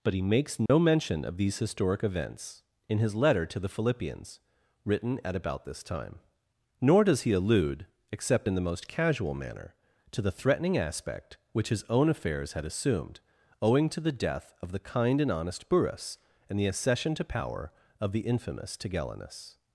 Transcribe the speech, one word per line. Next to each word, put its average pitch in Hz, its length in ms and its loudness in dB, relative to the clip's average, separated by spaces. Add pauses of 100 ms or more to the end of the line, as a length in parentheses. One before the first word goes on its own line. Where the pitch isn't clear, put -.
But 104 100 2
he 92 80 0
makes 110 380 2
no 123 200 6
mention 160 440 2
of 82 140 -6
these 98 220 0
historic 101 440 -2
events 82 600 -6 (260)
in 107 80 2
his 107 180 2
letter 113 300 4
to - 140 -8
the 90 100 -4
Philippians, 107 680 -4 (440)
written 113 400 0
at 92 120 -4
about 80 300 -4
this - 180 -10
time; 57 360 -8 (600)
nor 170 220 8
does 175 180 4
he 113 120 2
allude, 90 520 4 (260)
except - 380 0
in 95 80 0
the 90 60 0
most 87 260 -4
casual 135 460 -2
manner, 65 420 -10 (360)
to 113 100 -4
the 98 100 2
threatening 160 480 2
aspect - 580 -6 (140)
which - 180 0
his 107 200 0
own 131 200 4
affairs 73 440 -2
had 76 120 -4
assumed, 85 540 -2 (440)
owing 135 260 4
to 160 140 -6
the 160 100 0
death 85 480 -4
of 87 120 -8
the 98 80 -4
kind 127 420 2
and 131 100 2
honest 82 380 -4
Burrus - 480 0 (320)
and 101 100 -2
the 101 80 2
accession 127 460 0
to 160 100 -4
power 67 480 -6 (260)
of 101 140 -2
the 110 80 0
infamous 117 560 -4
Tigellinus. 62 800 -8 (180)